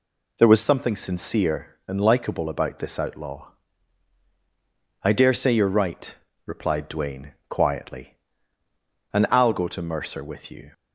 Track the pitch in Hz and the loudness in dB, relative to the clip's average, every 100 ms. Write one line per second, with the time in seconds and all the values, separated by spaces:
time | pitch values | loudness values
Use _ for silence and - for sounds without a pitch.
0 | _ _ _ _ 117 110 - 139 123 104 | _ _ _ _ 6 8 6 2 0 -2
1 | - 90 - 110 87 73 - _ - 98 | -2 0 0 2 0 -2 -8 _ -8 0
2 | 104 123 127 87 80 76 78 - 76 - | 2 2 0 -4 -6 -2 -4 -4 -4 -4
3 | 76 - 73 71 - _ _ _ _ _ | -4 -6 -12 -12 -16 _ _ _ _ _
4 | _ _ _ _ _ _ _ _ _ _ | _ _ _ _ _ _ _ _ _ _
5 | 101 107 127 123 131 117 98 101 95 - | 0 4 4 4 2 2 2 2 -2 -6
6 | - - _ _ - 80 82 76 76 78 | -14 -14 _ _ -14 -6 -2 -2 -4 -6
7 | 71 67 71 _ _ - 76 69 - 65 | -6 -8 -16 _ _ 0 0 0 -10 -16
8 | - _ _ _ _ _ _ _ _ _ | -16 _ _ _ _ _ _ _ _ _
9 | _ 104 104 123 123 104 90 - 82 80 | _ -2 2 4 2 0 -4 -4 -4 -4
10 | - - 73 73 - - 73 _ _ | -4 -8 -10 -14 -14 -16 -18 _ _